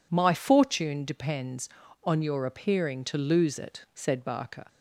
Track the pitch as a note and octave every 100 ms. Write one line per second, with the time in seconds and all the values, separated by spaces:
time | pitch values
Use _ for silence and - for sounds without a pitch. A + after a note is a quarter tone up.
0 | _ E3+ F3+ D#3+ - C#4 C4+ - D#3+ C#3+
1 | C#3 D3+ C3+ C#3+ B2+ B2+ - - - -
2 | - D#3+ D3+ C#3+ C3 - - F#3+ D#3+ C3
3 | B2+ D3+ C#3+ E3+ D#3+ - - - - -
4 | - B2+ B2+ F#2 A#2+ - - _